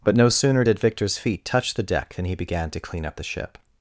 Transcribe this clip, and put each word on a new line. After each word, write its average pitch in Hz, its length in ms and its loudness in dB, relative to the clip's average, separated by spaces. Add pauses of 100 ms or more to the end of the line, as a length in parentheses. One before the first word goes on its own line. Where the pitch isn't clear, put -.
But 104 120 4
no 120 140 6
sooner 135 340 2
did 113 180 4
Victor's 107 380 0
feet - 260 -4
touch - 300 -2
the 117 100 -4
deck 92 320 -2
than 92 100 -4
he 92 100 -2
began 85 360 -4
to 82 80 -8
clean 82 260 -8
up 73 120 -8
the - 80 -10
ship. - 340 -8 (240)